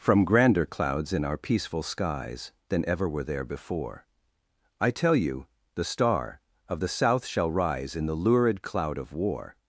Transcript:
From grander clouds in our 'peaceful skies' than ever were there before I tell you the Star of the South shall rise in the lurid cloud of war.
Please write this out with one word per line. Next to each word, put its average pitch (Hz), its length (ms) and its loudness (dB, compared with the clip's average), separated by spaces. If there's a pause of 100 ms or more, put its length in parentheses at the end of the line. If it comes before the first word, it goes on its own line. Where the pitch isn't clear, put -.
From 101 240 6
grander 104 400 6
clouds 76 480 -2
in 80 100 0
our 73 140 -2
'peaceful 85 460 -2
skies' 65 680 -6 (160)
than 87 160 0
ever 90 220 0
were 73 160 -2
there 69 200 -4
before 65 640 -8 (720)
I 113 100 2
tell 165 260 2
you 67 300 0 (300)
the 87 80 -2
Star 78 580 0 (260)
of 82 140 -4
the 90 80 -2
South 127 380 0
shall 82 260 0
rise 76 460 -2
in 78 80 -2
the 78 80 -2
lurid 110 480 2
cloud 78 360 -4
of 64 140 -10
war. 78 460 -6 (100)